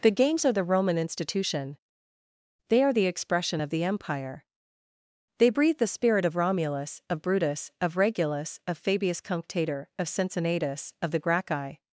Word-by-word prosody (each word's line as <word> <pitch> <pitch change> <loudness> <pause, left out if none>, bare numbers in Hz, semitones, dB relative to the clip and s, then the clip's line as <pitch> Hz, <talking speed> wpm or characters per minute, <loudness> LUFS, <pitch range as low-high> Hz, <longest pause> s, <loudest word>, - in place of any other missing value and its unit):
The 225 - +8
games 285 +9 +3
are 265 - +5
the 195 -3 +1
Roman 185 -1 +2
institution. 165 -3 -2 0.9
They 235 +2 +6
are 275 0 +5
the 220 -7 +3
expression 175 -2 0
of 150 -1 -3
the 165 +1 -1
Empire. 150 -8 -4 0.9
They 235 +1 +8
breathe 295 +6 +3
the 235 - +3
spirit 210 -2 +2
of 175 0 0
Romulus, 160 -6 -1
of 175 -3 -2
Brutus, 170 -5 -1
of 175 -1 -1
Regulus, 165 -7 0
of 175 -2 -4
Fabius 195 -1 0
Cunctator, 165 -5 -4
of 180 -3 -2
Cincinnatus, 170 -5 -2
of 170 - -2
the 165 - +1
Gracchi. 155 -4 -2
175 Hz, 155 wpm, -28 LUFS, 155-195 Hz, 0.9 s, The